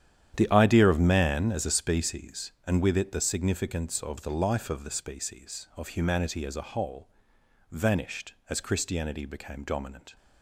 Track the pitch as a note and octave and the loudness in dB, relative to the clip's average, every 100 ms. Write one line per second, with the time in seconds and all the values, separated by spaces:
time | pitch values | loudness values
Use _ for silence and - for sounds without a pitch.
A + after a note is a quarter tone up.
0 | _ _ _ - G#2+ G#2 G#2+ A2+ G#2 D#2 | _ _ _ -2 4 6 8 8 8 8
1 | F2 F#2+ D#2+ C#2+ G#2+ F2+ D#2 - - E2+ | 6 6 4 2 0 -2 -2 -2 0 0
2 | - - - - - _ - F2+ F#2+ F2+ | -2 -8 -12 -14 -14 _ -2 2 4 2
3 | F#2+ E2+ - F2+ F#2 F2+ G2 F2 E2 - | -2 -2 -2 0 -2 -2 -2 -4 -4 -6
4 | D#2 D2 D2+ D#2 F#2+ A2+ - C#2+ C#2+ - | -8 -8 -6 -2 0 0 -4 -8 -6 -10
5 | - C#2 - B1+ C2+ - - - D#2+ - | -10 -10 -12 -12 -16 -16 -16 -14 -10 -2
6 | E2+ F2 E2+ F2 C#2 C#2+ - A#2 D#2+ C2+ | 0 0 -2 -4 -8 -8 -8 -8 -8 -10
7 | - _ _ _ _ _ _ D#2+ A2 G2 | -18 _ _ _ _ _ _ -2 0 0
8 | B1 - - _ _ - - F#2+ - F2 | -2 -12 -14 _ _ -10 -4 -4 -2 -4
9 | D#2 D2 C#2+ C#2+ - C#2 C#2+ D2 C2+ C2+ | -4 -6 -10 -12 -12 -12 -6 -6 -6 -14
10 | - - _ _ | -20 -20 _ _